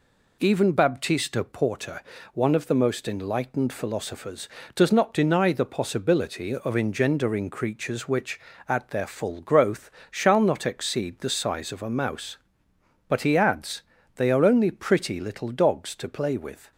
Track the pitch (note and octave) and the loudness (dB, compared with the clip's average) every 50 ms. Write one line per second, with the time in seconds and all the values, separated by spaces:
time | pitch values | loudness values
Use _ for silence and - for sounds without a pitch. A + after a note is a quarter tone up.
0 | _ _ _ _ _ _ _ _ F3+ F#3+ G#3+ F3 G3+ F#3+ D#3 F3+ D#3 C3+ B2+ - | _ _ _ _ _ _ _ _ 2 2 4 4 4 4 4 4 4 2 2 -2
1 | - - E3 C#3 - - - A#2 G2+ - - - D3 A#2+ G#2 - - G2 F2+ - | -2 -2 0 0 0 -2 -2 -4 -4 -4 -2 0 0 0 0 -4 -10 -12 -12 -14
2 | _ - - - - - _ A#2+ B2 C#3 D3+ D#3+ D3 - D3+ B2+ B2 A#2+ A2+ - | _ -18 -20 -20 -20 -10 _ 0 2 4 4 2 2 2 2 4 4 2 0 -2
3 | - A2+ G#2 G2 F#2+ G2 G#2+ B2 B2+ C3 - C#3 C3+ B2 - - - G#2+ A2 G2+ | -6 -8 -6 -6 -4 -4 -4 -4 -4 -4 -2 -2 -2 -2 -2 -6 -6 -4 -4 -6
4 | - - - - - G2+ F2+ - - - - - - - - - F3+ E3 G#3+ A3+ | -6 -8 -12 -12 -12 -14 -12 -12 -16 -18 -18 -20 -20 -14 2 2 4 6 6 4
5 | A3 - - - D3+ D#3 E3 F3+ F#3+ F#3 D3 B2 C3+ - - - C3 - - A2 | 4 2 0 2 2 4 4 4 4 2 2 0 -2 -2 -2 -6 -6 -4 -4 -2
6 | F#2+ D#3 F3 D#3 F2 - - - F2+ F#2+ B2+ - - C3+ A2+ A#2 A2 G#2+ G2+ - | 2 2 2 2 0 -4 -6 -8 -6 -6 -6 -4 -4 -2 0 0 0 0 0 0
7 | B2+ C3+ D#3 D3 C3 A2+ G#2+ G#2 G2 F#2 - - B2 A2 G#2+ - - - A#2+ A#2 | 2 2 2 0 0 -2 -2 -2 -4 -6 -6 -6 -6 -6 -6 -8 -8 -8 -8 -8
8 | - - C3 B2+ - - - - - - - - - - B2+ B2 - _ - G#2 | -4 -4 -4 -4 -4 -8 -14 -14 -14 -20 -20 -20 -6 -4 -4 -4 -4 _ -6 -6
9 | F#2+ - - - A#2 F#2 E2+ E2+ E2 - C#3+ D#3 B2+ G#2 G#2+ - - - _ - | -6 -6 -8 -8 -6 -6 -6 -8 -2 4 4 6 6 4 0 -6 -12 -20 _ -20
10 | - _ - - - F#3+ G3+ A3 A3 F#3+ C#3 - - B2 - - - - - B2 | -20 _ -10 0 2 4 4 6 4 2 0 0 -4 -6 -6 -6 -8 -4 -4 -4
11 | G2 F2 - _ - B2+ - - - A2+ E2+ E2 D#2+ - G#2 F#2 G#2 A2 A#2 C3+ | -4 -4 -8 _ -6 -6 -6 -4 -2 -4 -4 -4 -6 -10 -10 -8 -8 -6 -4 -2
12 | C#3 G#2+ D#2 - - - - _ _ _ _ _ _ _ _ _ _ _ _ _ | -4 -4 -6 -8 -12 -16 -18 _ _ _ _ _ _ _ _ _ _ _ _ _
13 | _ _ C#3+ - - D3 D3 E3 G#3 F#3 G2 D#2 - - - - _ _ _ _ | _ _ -2 0 2 2 4 4 4 2 2 -2 -6 -12 -12 -12 _ _ _ _
14 | _ _ _ - B2+ B2+ B2+ C3+ D3+ G3 B3 A#3+ A3 F3+ - _ - - G3 F3+ | _ _ _ 0 2 2 4 6 6 6 6 6 2 2 -2 _ 2 2 2 2
15 | - - G2+ F2 F2 G#2+ - - B2 A#2 A#2+ - F3 D3 F2+ D2+ - - - - | 2 -4 -6 -6 -6 -8 -8 -8 -8 -8 0 4 4 4 4 0 -8 -14 -12 -10
16 | - F2 - - C#3+ D3 C#3 G2+ D2+ C#2+ C2+ - - - _ | -12 -10 -6 -4 -4 -2 -2 -4 -6 -10 -14 -14 -20 -20 _